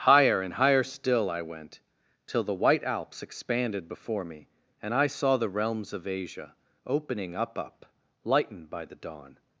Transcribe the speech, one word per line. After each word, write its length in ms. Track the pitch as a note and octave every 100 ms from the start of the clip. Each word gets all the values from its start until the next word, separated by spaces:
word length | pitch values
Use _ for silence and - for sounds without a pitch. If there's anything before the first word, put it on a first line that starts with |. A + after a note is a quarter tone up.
Higher 400 | - C#3+ C3+ G2+
and 140 | F#2
higher 280 | F2 C3+ C3+
still 460 | A#2+ - B2+ B2 G2
I 140 | E2+
went, 360 | E2 D#2+ D2+ - _ _ _ _
till 180 | - B2
the 120 | G#2
white 280 | F#2+ A#2 D3+
Alps 380 | B2+ A2 D#2+ -
expanded 680 | - - - A#2+ B2 G2 E2
before 380 | E2 - G#2+
me, 220 | E2+ D#2 - _ _ _
and 140 | G#2+
I 100 | B2
saw 320 | C#3+ - C#3 C3
the 100 | A2
realms 460 | G2 A2 A2 G2+
of 140 | G2 F2+
Asia 480 | F#2+ F2 - C#2+ _ _ _ -
opening 480 | D3 D3+ G#2+ F#2
up 240 | F2+ A2+ -
up, 260 | D2 _ - _ _ _
lightened 420 | A2 C#3 - F#2+ D#2
by 140 | E2+
the 100 | D#2+
dawn. 420 | - F2 D#2 C#2 C2 _ _